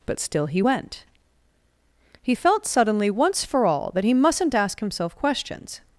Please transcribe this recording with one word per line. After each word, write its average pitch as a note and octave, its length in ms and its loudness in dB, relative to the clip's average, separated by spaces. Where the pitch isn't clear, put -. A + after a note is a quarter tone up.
But - 140 -6
still D3+ 280 -2
he E3 140 -2
went. A3+ 460 -2
He B3+ 140 0
felt G4+ 320 2
suddenly G#3+ 420 2
once C#4 360 0
for C4 200 0
all D3+ 300 0
that F#3+ 80 0
he A3+ 100 4
mustn't D4+ 400 2
ask G#3 280 0
himself F3 340 -4
questions. - 680 -6